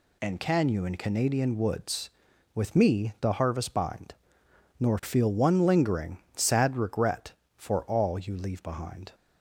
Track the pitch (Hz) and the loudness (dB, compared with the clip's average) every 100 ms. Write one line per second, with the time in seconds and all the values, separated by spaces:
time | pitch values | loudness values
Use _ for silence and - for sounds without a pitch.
0 | _ _ 104 92 - 165 151 104 90 92 | _ _ -6 -6 0 2 2 2 -2 -4
1 | 107 104 131 135 131 110 110 90 - - | -2 0 0 0 0 0 0 -2 -6 -8
2 | - _ _ _ _ - 104 185 226 104 | -8 _ _ _ _ -4 2 4 4 4
3 | 110 - 113 - 131 123 - - 82 - | -2 -2 -2 2 0 0 -4 -2 -4 -6
4 | - - _ _ _ _ _ _ 123 107 | -16 -20 _ _ _ _ _ _ 0 0
5 | - 127 113 101 143 185 180 180 113 85 | 0 2 2 2 4 4 4 4 2 0
6 | 80 90 _ - - 117 131 131 104 - | -4 -12 _ -4 2 4 2 0 -4 0
7 | 113 - - _ _ _ - 101 - 117 | 0 -2 -12 _ _ _ -4 -4 0 0
8 | 98 92 95 95 98 90 - 80 85 - | 0 -2 -6 -6 -6 -8 -8 -10 -10 -14
9 | 101 _ _ _ | -18 _ _ _